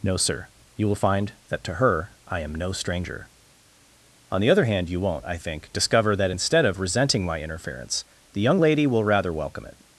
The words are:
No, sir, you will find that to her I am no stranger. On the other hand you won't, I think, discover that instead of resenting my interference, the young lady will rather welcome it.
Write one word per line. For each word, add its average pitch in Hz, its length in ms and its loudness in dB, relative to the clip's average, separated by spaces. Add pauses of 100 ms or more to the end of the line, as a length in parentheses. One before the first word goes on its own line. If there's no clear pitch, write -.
No, 95 140 2
sir, - 300 -2 (280)
you 107 120 0
will 101 80 2
find 101 400 0 (160)
that - 160 -6
to 87 100 -8
her 95 420 0 (100)
I 90 140 -4
am 76 140 -8
no 87 160 -4
stranger. 87 580 -6 (1000)
On 95 100 0
the 110 80 4
other 180 160 6
hand 95 240 0
you 87 120 -2
won't, 80 240 -2
I 87 120 -6
think, 78 360 -10
discover 107 420 2
that 95 160 0
instead 139 360 2
of 95 140 0
resenting 104 460 0
my 80 160 -4
interference, 76 640 -10 (300)
the 101 80 -2
young 160 200 4
lady 151 280 4
will 113 180 2
rather 98 280 2
welcome 76 320 -6
it. - 120 -18 (220)